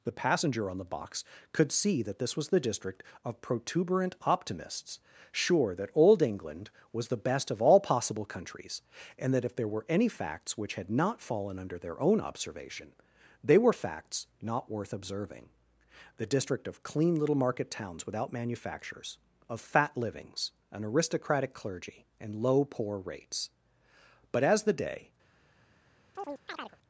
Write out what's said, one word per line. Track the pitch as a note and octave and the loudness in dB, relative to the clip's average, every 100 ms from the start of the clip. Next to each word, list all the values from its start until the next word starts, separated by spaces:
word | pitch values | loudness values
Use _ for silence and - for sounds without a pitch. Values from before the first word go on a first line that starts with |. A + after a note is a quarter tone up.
The | - | -8
passenger | - C3 B2+ D3+ A2+ G2 | -2 0 2 2 0 -2
on | F#2 | -4
the | |
box | F2 D2+ - - - - - | -6 -8 -8 -12 -14 -20 -6
could | - D#3 | 2 2
see | - G#3 D3+ | 4 0 0
that | G#2+ - | -2 -4
this | B2 | -4
was | - D3 | -4 2
the | F#3+ | 2
district | B2 G2+ F#2+ - - - | 2 -4 -6 -10 -20 -10
of | B2+ A2 | -10 -10
protuberant | - A#2+ - E3 F3 F#3 F#3 - | -4 -4 0 -2 0 0 -2 -2
optimists, | - F3+ - F2 C#2+ - - - _ - - | 0 2 0 -8 -8 -12 -12 -16 _ -20 -10
sure | - - F3 G#2+ | -4 2 4 4
that | F2+ G2+ | -2 -2
old | D#3+ E3+ G#3+ | 6 8 8
England | C3+ G2 D#2+ D#2 G#2+ _ _ | 4 0 -8 -12 -14 _ _
was | A2+ A#2+ | -6 -2
the | A#2 | -2
best | B2 C3+ - | 0 0 -2
of | G#2+ | 2
all | B2 G3 | 8 8
possible | - B2+ - G#2+ | 8 2 2 -4
countries, | G2+ - E2+ - - - _ - - - | -6 -8 -10 -14 -12 -14 _ -20 -20 -4
and | C3 | 2
that | C3 | 2
if | A#2 | 2
there | - A2 | -2 -2
were | G#2+ - | -2 0
any | E3+ A#3 | 2 2
facts | - F2 D#2+ - - | 0 -6 -6 -8 -6
which | G#2 | -4
had | - F2+ | -6 0
not | A#2 F#3 A3+ | 2 2 0
fallen | - A2 G2+ F#2+ | -6 -4 -4 -8
under | F#2 F2 | -8 -8
their | E2+ E2 | -8 0
own | D3+ G#3+ | 4 4
observation, | C#2+ - - D2 C#2 - D2 _ _ _ - _ | 0 -8 -10 -10 -12 -14 -16 _ _ _ -20 _
they | A2+ F3 | 6 8
were | A#3+ | 8
facts | - F#2+ D#2 - - - _ | 4 -4 -8 -10 -12 -12 _
not | G#2+ A#2 - | -4 -4 -4
worth | G#2+ G2 | -8 -6
observing: | G#2 F#2 G2 F#2+ A#1+ - _ _ _ _ - - - | -8 -6 -8 -8 -12 -18 _ _ _ _ -20 -20 -8
the | G#2+ | 0
district | C3+ - B2+ - | 0 2 -4 -4
of | - | -10
clean | - D3 E3+ E3 | -6 2 2 4
little | D3 C#3+ | 2 2
market | B2+ B2 B2+ | 2 0 -6
towns | - G2+ - - | -6 -10 -8 -6
without | G#2 C3 | -6 -4
manufactures, | B2 A#2+ A#2 F#2 D2+ - - - - _ _ - | -4 -6 -6 -8 -10 -12 -14 -14 -16 _ _ -12
of | A#2 | -12
fat | - D3+ D3 - | 2 2 2 -2
livings, | A2+ D2+ - - - _ _ | -6 -6 -14 -10 -10 _ _
an | G2+ G#2+ | -8 -2
aristocratic | C3 E3 D#3+ - C#3+ C3 | 0 0 -4 0 0 0
clergy, | - G#2+ F2+ - - _ _ | -6 -10 -8 -12 -16 _ _
and | G#2+ G#2+ | -10 -2
low | B2 C3+ | 2 4
poor | C#3+ - G#2 G2+ | 2 -4 -4 -4
rates. | F2+ D#2 - - - _ _ _ _ _ - _ _ | -6 -10 -10 -10 -10 _ _ _ _ _ -20 _ _
But | A#2+ | 2
as | C#3+ G#3 | 4 4
the | G#3+ | 2
day | E3 D#2 C2 - _ _ _ _ _ _ _ _ _ _ - G4+ C#4 - E4 A#3 - | 0 -2 -6 -14 _ _ _ _ _ _ _ _ _ _ -12 -12 -12 -12 -12 -12 -14